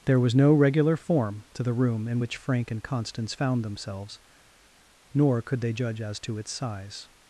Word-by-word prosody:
There 130 Hz, -2 st, +5 dB
was 125 Hz, -1 st, +3 dB
no 140 Hz, +3 st, +8 dB
regular 150 Hz, +2 st, +5 dB
form 110 Hz, -, -1 dB
to -, -, -6 dB
the 125 Hz, -1 st, -1 dB
room 115 Hz, -3 st, 0 dB
in 120 Hz, +1 st, -1 dB
which 120 Hz, -1 st, -3 dB
Frank 120 Hz, -3 st, -2 dB
and 110 Hz, -2 st, -6 dB
Constance 115 Hz, -3 st, -5 dB
found 130 Hz, -5 st, -1 dB
themselves, 100 Hz, -1 st, -10 dB, 0.9 s
nor 140 Hz, -4 st, +4 dB
could 120 Hz, +2 st, -4 dB
they 115 Hz, -1 st, -1 dB
judge 115 Hz, -1 st, -4 dB
as 105 Hz, -1 st, -7 dB
to 115 Hz, -3 st, -7 dB
its 110 Hz, -, -8 dB
size. 105 Hz, -6 st, -8 dB
120 Hz, 190 wpm, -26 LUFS, 110-135 Hz, 0.9 s, no